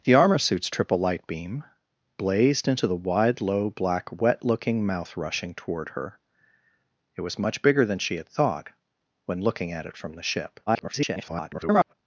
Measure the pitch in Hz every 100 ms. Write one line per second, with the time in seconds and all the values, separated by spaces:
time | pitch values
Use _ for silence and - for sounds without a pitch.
0 | - 131 196 - - 90 - - - 90
1 | 90 90 - 82 87 135 - _ _ _
2 | _ - 95 98 127 143 - 131 104 90
3 | 90 92 113 123 98 101 104 - 92 90
4 | - 85 117 - 123 113 - 113 104 90
5 | 85 - 78 - 87 87 - 85 78 -
6 | 71 - _ _ _ _ _ _ _ _
7 | _ - 90 - 104 - 143 143 110 95
8 | - 85 - - 139 76 - _ _ _
9 | _ _ - 90 98 - 85 82 82 -
10 | 82 80 - - 76 - - 113 - -
11 | - 92 - 82 78 - - 208 - _